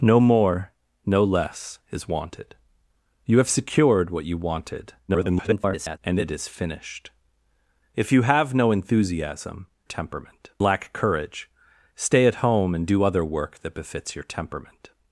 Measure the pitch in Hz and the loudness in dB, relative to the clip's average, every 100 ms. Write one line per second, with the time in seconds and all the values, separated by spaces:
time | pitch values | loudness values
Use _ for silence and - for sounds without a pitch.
0 | 110 120 120 117 98 87 92 _ _ _ | 6 6 6 4 4 0 -6 _ _ _
1 | - 98 101 92 76 - - - _ 87 | 0 2 2 0 -2 -8 -16 -18 _ -12
2 | - 80 76 - - - _ _ _ _ | -6 -6 -6 -12 -20 -20 _ _ _ _
3 | _ _ - 117 123 - - - 147 101 | _ _ 2 2 2 -2 0 2 4 2
4 | 85 82 78 85 85 80 - 76 - _ | 0 -4 -6 -4 -4 -6 -8 -14 -14 _
5 | - 90 92 90 - - 101 95 85 78 | -2 -2 0 -2 0 -2 -2 -4 -8 -8
6 | - 90 73 76 - - 85 76 - - | -4 -2 -2 -6 -10 -8 -8 -8 -14 -18
7 | - _ _ _ _ _ _ _ _ - | -20 _ _ _ _ _ _ _ _ -6
8 | 110 131 120 143 147 131 117 101 - 113 | 2 4 4 2 2 2 2 2 2 2
9 | 98 82 76 71 - 82 92 _ _ - | 2 -2 -6 -8 -12 -14 -18 _ _ -10
10 | 85 73 - _ - _ 98 95 - - | -8 -10 -14 _ -20 _ 0 0 -4 -2
11 | 107 80 76 - - _ _ _ _ - | 0 0 -4 -12 -18 _ _ _ _ -10
12 | - 135 123 - 123 110 92 85 85 101 | 2 4 4 4 2 2 2 0 0 2
13 | 98 90 80 76 73 - 82 82 76 73 | 2 2 -2 -4 -6 -10 -12 -10 -10 -10
14 | - - - - 78 73 - _ - _ | -10 -14 -10 -10 -10 -12 -14 _ -20 _
15 | _ | _